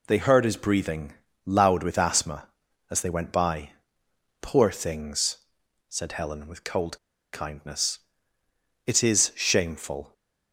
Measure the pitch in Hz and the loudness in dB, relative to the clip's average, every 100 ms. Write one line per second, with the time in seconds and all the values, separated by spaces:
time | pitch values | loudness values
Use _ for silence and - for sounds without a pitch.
0 | - 104 131 131 117 101 101 101 87 80 | 2 0 6 4 4 -2 2 2 0 -6
1 | 71 - _ _ - 98 98 90 87 92 | -8 -16 _ _ 0 4 6 4 0 0
2 | 85 - 85 73 - _ _ _ _ 85 | 2 0 -4 -12 -14 _ _ _ _ -6
3 | 90 85 82 92 87 80 73 _ _ _ | -4 -4 -2 0 0 -2 -10 _ _ _
4 | _ _ _ _ - 143 104 - 87 78 | _ _ _ _ 0 4 4 2 -6 -6
5 | 76 73 - - _ _ _ _ _ - | -8 -4 -4 -6 _ _ _ _ _ -8
6 | 82 - 78 76 76 90 - 95 85 - | -8 -6 -8 -8 -12 -14 -6 -4 -4 -8
7 | _ _ _ - 76 73 73 73 - - | _ _ _ -10 -10 -10 -12 -4 -4 -4
8 | _ _ _ _ _ _ _ _ - 113 | _ _ _ _ _ _ _ _ -2 2
9 | 117 104 - - - 104 85 76 - 73 | 4 4 2 0 2 2 2 -8 -10 -10
10 | 71 _ _ _ _ | -10 _ _ _ _